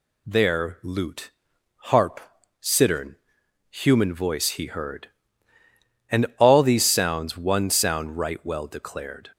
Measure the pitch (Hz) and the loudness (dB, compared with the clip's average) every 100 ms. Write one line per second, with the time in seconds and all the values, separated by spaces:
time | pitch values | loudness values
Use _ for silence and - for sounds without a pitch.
0 | _ _ - 107 101 82 85 85 92 92 | _ _ -2 2 2 2 -4 -8 -8 -6
1 | 82 - - _ _ _ _ _ - 127 | -6 -10 -20 _ _ _ _ _ 2 4
2 | 90 - - _ _ _ - - 123 76 | 4 -4 -20 _ _ _ -4 2 2 2
3 | 69 69 _ _ _ _ _ - 139 127 | -6 -18 _ _ _ _ _ -4 2 2
4 | 95 85 90 76 - - 78 - 73 67 | 2 -2 -6 -4 -6 -6 -10 -8 -10 -12
5 | - _ _ _ _ _ _ _ _ _ | -18 _ _ _ _ _ _ _ _ _
6 | _ 113 120 _ 123 143 131 120 - - | _ -2 -2 _ 6 8 6 2 2 2
7 | 90 82 80 - 87 98 98 - 92 80 | 0 -2 -6 -6 -2 -2 0 0 0 -2
8 | 78 80 80 82 85 78 76 76 - 73 | -6 -6 -6 -6 -8 -8 -8 -12 -12 -12
9 | 71 69 - | -12 -16 -20